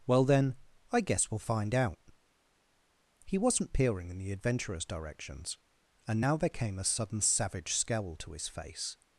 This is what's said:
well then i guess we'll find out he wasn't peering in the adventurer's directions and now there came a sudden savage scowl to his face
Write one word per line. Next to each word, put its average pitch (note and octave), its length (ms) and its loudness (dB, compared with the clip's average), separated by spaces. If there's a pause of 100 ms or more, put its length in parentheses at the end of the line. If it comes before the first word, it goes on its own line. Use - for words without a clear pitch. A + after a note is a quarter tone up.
well B2+ 180 8
then C3+ 320 6 (340)
i A#3+ 100 4
guess A#2 280 2
we'll A2 100 -4
find G#2+ 360 0
out B2 240 2 (1300)
he F#3+ 120 -2
wasn't G#3+ 360 0
peering G2 360 2
in F2 80 -8
the F#2+ 140 -6
adventurer's G2+ 540 -2
directions D#2 720 -10 (500)
and A2 140 2
now C#3 180 2
there E3 120 0
came G2 300 -2
a F#2+ 60 -6
sudden G#2+ 360 -2
savage G2 520 0
scowl G2+ 440 -2
to E2 180 -12
his E2 140 -10
face - 500 -10 (220)